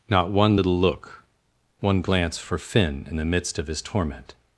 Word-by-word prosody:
Not 95 -1 +3
one 105 +1 +5
little 90 -2 +3
look; 90 -1 -1 0.6
one 100 -2 +2
glance 90 -2 0
for - - -5
Finn 70 +1 0
in 80 - -6
the 80 - -3
midst 90 +1 -1
of 75 - -4
his 80 -1 -5
torment! 75 - -5
90 Hz, 185 wpm, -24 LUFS, 80-95 Hz, 0.6 s, one